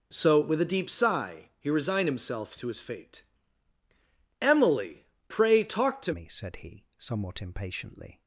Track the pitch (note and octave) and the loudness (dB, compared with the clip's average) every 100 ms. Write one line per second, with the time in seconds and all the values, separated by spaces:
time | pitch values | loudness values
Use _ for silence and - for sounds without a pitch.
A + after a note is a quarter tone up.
0 | _ - E3 D3+ D3 D#3 E3 F#3+ D#3 - | _ 2 6 6 4 0 0 -2 -2 0
1 | A#3 E3+ F#2+ E2 - _ C#3+ D#3 C#3+ F#3+ | 2 0 -4 -12 -20 _ -2 0 0 0
2 | F3 B2+ - A#2 G#2+ - A#2+ A2 - G#2 | 0 -2 -4 -4 -8 -10 -10 -8 -10 -14
3 | - - _ _ _ _ _ _ _ _ | -14 -20 _ _ _ _ _ _ _ _
4 | _ _ _ _ B3 D4+ G#3+ C3 F#2 D2+ | _ _ _ _ 4 6 6 4 -2 -12
5 | _ _ _ - A3 A3 - F#3 C4 - | _ _ _ 2 6 6 4 0 0 0
6 | - F2 E2 - F#2+ - D#2+ - _ _ | -6 -6 -8 -8 -8 -12 -16 -20 _ _
7 | - A2 F#2+ - F#2+ F2 F#2+ - G#2 F2 | -6 -4 -6 -8 -10 -8 -8 -8 -12 -16
8 | - - | -18 -18